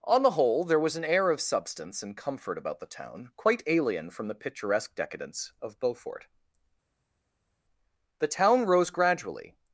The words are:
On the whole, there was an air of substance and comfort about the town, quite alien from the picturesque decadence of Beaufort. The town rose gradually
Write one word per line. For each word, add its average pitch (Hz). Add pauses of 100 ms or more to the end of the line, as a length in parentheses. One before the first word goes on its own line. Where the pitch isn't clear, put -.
On 262
the 262
whole, 143
there 165
was 156
an 165
air 180
of 151
substance -
and 101
comfort 117
about 80
the 82
town, 73
quite -
alien 117
from 110
the 110
picturesque 107
decadence 76
of 107
Beaufort. - (1900)
The 156
town 226
rose 180
gradually 175 (160)